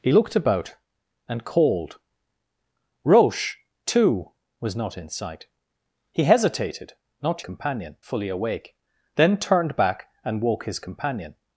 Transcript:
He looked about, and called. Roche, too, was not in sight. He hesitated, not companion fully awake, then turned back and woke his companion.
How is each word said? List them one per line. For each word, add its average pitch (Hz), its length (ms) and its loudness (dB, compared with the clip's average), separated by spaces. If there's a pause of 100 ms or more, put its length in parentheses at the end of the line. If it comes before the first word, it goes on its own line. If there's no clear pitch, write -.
He 127 100 2
looked 180 260 4
about, 107 400 0 (520)
and 120 180 -8
called. 110 540 0 (1040)
Roche, 160 540 4 (280)
too, 147 460 2 (300)
was 107 140 -4
not 110 220 -6
in 82 120 -14
sight. 85 380 -12 (640)
He 160 120 -2
hesitated, 160 680 0 (280)
not - 240 -4
companion 95 640 -8
fully 101 260 -6
awake, 95 460 -6 (420)
then 185 220 4
turned 170 360 0
back 95 320 0 (180)
and 110 180 -4
woke 113 240 -2
his 101 120 -6
companion. 92 560 -8 (220)